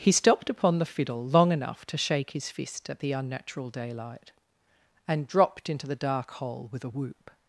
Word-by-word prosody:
He 195 - +7
stopped 230 +5 +6
upon 180 -6 +3
the 165 - +1
fiddle 125 -7 -3
long 170 +7 +7
enough 145 -7 -3
to 155 - -6
shake 145 -2 +1
his 150 -3 -5
fist - - -8
at - - -8
the 140 - -1
unnatural 130 0 -6
daylight, 120 -1 -10 0.8
and 150 -3 -1
dropped 185 +4 +3
into 145 -3 -4
the 145 +1 -4
dark 135 -1 -2
hole 120 -2 -8
with 130 - -9
a 130 - -6
whoop. 130 +1 -8
140 Hz, 190 wpm, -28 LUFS, 125-160 Hz, 0.8 s, He